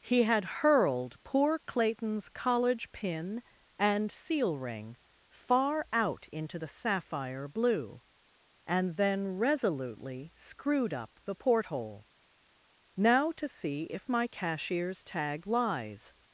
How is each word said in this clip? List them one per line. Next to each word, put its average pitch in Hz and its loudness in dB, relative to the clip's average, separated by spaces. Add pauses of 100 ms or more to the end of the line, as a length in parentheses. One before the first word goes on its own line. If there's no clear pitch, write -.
He 247 4
had 214 4
hurled 160 4
poor 294 2
Clayton's 220 -2
college 247 0
pin 185 -4 (340)
and 208 2
seal 247 0
ring 117 -6 (320)
far 277 0
out 214 0
into 156 -6
the 175 -6
sapphire 143 -4
blue, 208 0 (640)
and 180 0
then 196 0
resolutely 143 -2
screwed 269 -2
up 120 -8
the 196 -4
porthole. 135 0 (920)
"Now 247 4
to - -6
see 151 -4
if - -8
my 240 0
cashier's 175 -4
tag 151 -4
lies!" 165 -2 (200)